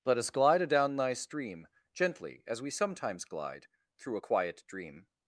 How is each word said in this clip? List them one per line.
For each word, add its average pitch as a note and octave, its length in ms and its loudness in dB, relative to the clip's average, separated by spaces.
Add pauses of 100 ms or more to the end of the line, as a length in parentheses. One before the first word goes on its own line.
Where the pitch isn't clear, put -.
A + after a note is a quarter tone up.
Let B2 140 4
us A#2 140 -2
glide D3+ 320 6
adown C#3+ 320 4
thy C3 180 0
stream A2 540 -8 (260)
Gently D#3 540 -4
as A2+ 120 -4
we C#3 120 -8
sometimes C#3 520 -4
glide D2 440 -8 (320)
Through A#2 180 -6
a G2+ 40 -2
quiet F#2 460 0
dream! E2+ 440 -12 (180)